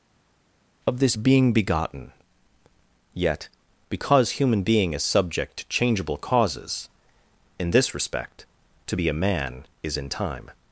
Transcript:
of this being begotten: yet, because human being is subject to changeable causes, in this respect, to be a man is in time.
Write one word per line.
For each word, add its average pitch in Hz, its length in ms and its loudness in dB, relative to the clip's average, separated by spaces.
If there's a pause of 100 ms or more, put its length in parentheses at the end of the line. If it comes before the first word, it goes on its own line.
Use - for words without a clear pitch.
(840)
of 123 140 -2
this 131 160 4
being 131 400 4
begotten: 82 600 0 (1000)
yet, 82 360 -2 (420)
because 131 520 2
human 117 200 2
being 98 320 2
is 73 80 -4
subject 87 560 -2
to - 100 -16
changeable 95 480 -2
causes, - 720 -2 (720)
in 87 120 -2
this 127 220 2
respect, - 540 -8 (400)
to - 100 -4
be 87 160 0
a 76 100 -2
man 71 460 -2 (160)
is 76 160 -6
in 69 100 -8
time. 69 440 -8 (200)